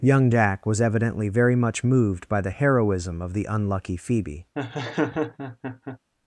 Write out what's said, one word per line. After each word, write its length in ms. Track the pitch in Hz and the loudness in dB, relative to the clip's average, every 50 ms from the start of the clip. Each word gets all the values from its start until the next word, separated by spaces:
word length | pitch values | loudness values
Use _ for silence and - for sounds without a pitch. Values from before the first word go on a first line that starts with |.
| 120 | 6
Young 280 | 131 139 135 131 | 6 6 6 6
Jack 400 | 123 117 117 107 101 98 - - | 4 6 4 4 2 2 -2 -2
was 120 | 107 107 104 | -2 0 2
evidently 520 | 117 113 104 113 113 117 - - 107 101 | 0 2 2 0 0 0 -2 -2 -4 -2
very 260 | 95 120 120 123 123 | 2 2 4 4 4
much 260 | 123 120 113 113 - | 2 0 0 -2 -2
moved 460 | - 120 131 131 117 104 95 87 - _ | 0 2 2 4 2 2 -2 -4 -6 _
by 140 | 107 101 | -4 -2
the 80 | 92 98 | -2 -4
heroism 720 | 95 - 143 143 135 123 110 104 98 92 85 92 85 85 | -4 0 2 2 2 4 2 2 0 -2 -4 -6 -8 -8
of 100 | 87 90 | -8 -6
the 120 | 90 104 98 | -4 -4 -4
unlucky 520 | - 107 107 104 98 98 95 - - 92 | -2 -2 -2 -2 -2 -4 -4 -4 -6 -8
Phoebe. 480 | 87 - - 123 113 90 76 73 80 90 _ _ 147 135 117 - 147 123 117 - - 151 143 - 160 151 156 - - 139 131 120 _ - 131 123 - _ 135 131 _ _ _ _ _ _ | -8 -4 -2 -2 -2 -2 -4 -10 -14 -16 _ _ -8 -8 -8 -8 -10 -10 -6 -2 -2 -2 -2 -2 -4 -6 -6 -6 -14 -14 -14 -14 _ -12 -12 -12 -12 _ -16 -16 _ _ _ _ _ _